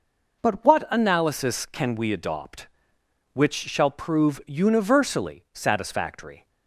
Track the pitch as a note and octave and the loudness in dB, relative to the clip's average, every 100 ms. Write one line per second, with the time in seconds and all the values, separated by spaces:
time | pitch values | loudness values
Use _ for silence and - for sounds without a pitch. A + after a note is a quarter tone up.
0 | _ _ _ _ A#3+ G3 C4 D#4 - A3+ | _ _ _ _ -2 2 4 4 2 0
1 | G#3+ F3 D#3+ - B2+ - - - B2+ A2 | 2 4 2 0 -4 -4 -10 -4 -2 -2
2 | G#2+ G2 F2 D#2 C#2+ - - _ _ _ | -2 -2 -4 -6 -8 -18 -20 _ _ _
3 | _ _ _ B2 C#3+ - - - C#3+ - | _ _ _ 0 0 0 -8 0 0 0
4 | - D#3 D3+ C#3 - C#3 G3+ A3 G3 C#4 | -2 2 2 0 -10 0 2 2 4 2
5 | C4 D3 F2 D2 _ - C3 G#2 F#2 G#2 | 2 -4 -6 -10 _ -4 0 0 -2 -6
6 | E2+ - D2 C#2+ _ _ | -6 -10 -18 -20 _ _